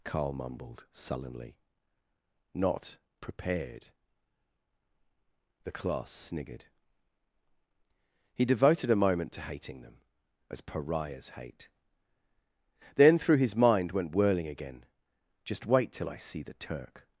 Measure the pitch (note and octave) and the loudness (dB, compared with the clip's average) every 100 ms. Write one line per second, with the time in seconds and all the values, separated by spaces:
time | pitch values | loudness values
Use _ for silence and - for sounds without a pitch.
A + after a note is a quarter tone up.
0 | - D#2+ C#2+ C#2 B1+ A#1+ A#1+ A#1 - - | -4 -2 -2 -4 -8 -10 -14 -16 -18 -12
1 | - B1+ C2 B1 A#1 - _ _ _ _ | -8 -8 -8 -12 -14 -18 _ _ _ _
2 | _ _ _ _ _ F#2 F#2+ - - - | _ _ _ _ _ 0 0 0 -8 -14
3 | _ _ - - F2+ F2+ C2 A#1 - _ | _ _ -14 -8 -4 -4 -4 -12 -20 _
4 | _ _ _ _ _ _ _ _ _ _ | _ _ _ _ _ _ _ _ _ _
5 | _ _ _ _ _ _ - - F#2 C#2+ | _ _ _ _ _ _ -12 -6 -4 -4
6 | A1+ - - E2 C2+ A#1 - _ _ _ | -4 -6 -6 -6 -8 -14 -18 _ _ _
7 | _ _ _ _ _ _ _ _ _ _ | _ _ _ _ _ _ _ _ _ _
8 | _ _ _ - B2 A#2 C3+ E3 A#2+ G#2+ | _ _ _ -2 2 6 6 4 2 4
9 | G2 F2 E2 - D2+ D2 - C2 A#1 A#1 | 4 4 -2 -8 -10 -10 -10 -12 -16 -20
10 | _ _ _ _ _ - - - D2 E2 | _ _ _ _ _ -12 -8 -6 -2 -4
11 | D2+ C2+ - - B1 _ - _ _ _ | -4 -8 -10 -10 -14 _ -20 _ _ _
12 | _ _ _ _ _ _ _ _ - - | _ _ _ _ _ _ _ _ -10 8
13 | D3 E3 - D3 B2+ G#2+ A#2+ G#2 F2+ F#2+ | 8 8 4 4 4 6 6 6 0 -2
14 | E2+ F2+ G2+ F#2 D#2+ C#2+ C#2 B1+ - _ | 0 2 4 2 -2 -8 -10 -12 -20 _
15 | _ _ _ _ - A2 G#2+ C3 A#2+ - | _ _ _ _ -8 -8 2 0 0 -6
16 | E2 - - D#2+ C#2 - - D2+ B1+ - | -8 -6 -8 -8 -10 -12 -8 -8 -8 -20
17 | _ _ | _ _